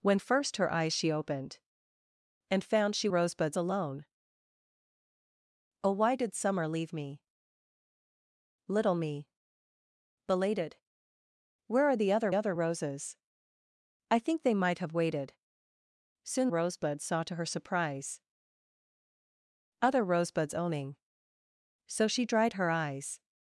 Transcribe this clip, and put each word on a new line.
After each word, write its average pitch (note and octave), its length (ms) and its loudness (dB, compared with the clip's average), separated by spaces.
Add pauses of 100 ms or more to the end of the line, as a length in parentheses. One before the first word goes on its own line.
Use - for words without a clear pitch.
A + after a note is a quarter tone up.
When G3 160 4
first C4+ 400 0
her F#3 140 2
eyes D#3+ 220 0
she D#3+ 180 2
opened, D3+ 480 -4 (880)
And F#3+ 140 2
found G#3 320 2
she - 140 0
rosebuds F3 500 0
alone." E3+ 500 -2 (1800)
Oh, G3 80 2
why A3 240 2
did A#3+ 180 -4
Summer F#3+ 340 -2
leave D#3+ 240 -4
me, C#3+ 300 -8 (1500)
Little G3 280 2
me. D3+ 320 -4 (960)
belated? F#3+ 520 -2 (880)
Where C4 180 2
are C4 120 4
the G3 140 2
other G#3+ 220 2
other G#3 200 0
roses? E3 640 -2 (920)
I A#3 80 4
think D#4+ 240 -2
they A#3+ 100 4
might F3+ 240 2
have D#3+ 160 -6
waited." E3 400 0 (880)
Soon B3+ 260 0
rosebud E3 520 0
Saw E3 240 -2
to E3+ 120 -6
her E3+ 100 -4
surprise D#3 720 -4 (1600)
Other B3+ 220 4
rosebuds E3+ 500 0
owning. D3+ 440 -4 (880)
So A3 200 0
she A#3 180 0
dried A3+ 280 2
her F#3 160 0
eyes. D3 520 -4 (220)